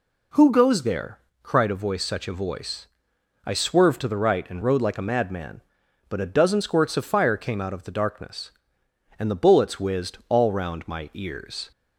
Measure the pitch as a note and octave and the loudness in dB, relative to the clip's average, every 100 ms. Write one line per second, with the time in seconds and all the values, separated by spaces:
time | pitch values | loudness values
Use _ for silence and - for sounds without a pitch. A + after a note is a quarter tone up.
0 | _ _ _ - D4+ A#3+ B3+ G#3+ A2+ E2 | _ _ _ 4 6 6 4 2 0 -4
1 | G#1+ - _ _ - C3+ A2 F#2+ G#2 F#2+ | -6 -14 _ _ 0 2 2 0 -4 -4
2 | - F#2+ - F2+ F#2+ A#1 - - - _ | -4 -6 -6 -6 -6 -6 -10 -14 -16 _
3 | _ _ _ _ - G2+ - E3+ F3+ C3+ | _ _ _ _ -6 -4 2 4 4 4
4 | B2 G#2 A2 F#2+ - F2+ A#2 C#3 A2 - | -4 0 0 0 -4 -4 0 2 0 -2
5 | G2 B2 F#2+ F#2 C#2 G#1 _ _ _ _ | -4 -2 -4 -6 -10 -16 _ _ _ _
6 | _ G2 F#2 D3 F3+ G#3 - E3 D#3 - | _ -6 0 2 4 2 0 0 0 -2
7 | - G#3 D3+ G#2+ - G#2 F#2+ F#2 - F#2+ | -2 0 2 0 -4 -6 -6 -8 -8 -4
8 | G#2 - - - - _ _ _ _ _ | -4 -4 -16 -16 -18 _ _ _ _ _
9 | _ _ A2 F#2+ F3+ F3 G2+ - G2 F#2+ | _ _ -4 2 6 6 4 -4 -4 -2
10 | F2+ - _ A#2+ A#2 G2 F2 E2+ - E2 | -6 -14 _ 2 2 0 -4 -6 -10 -12
11 | D2+ - F#2 C2+ - - - _ _ | -12 -10 -10 -10 -12 -14 -14 _ _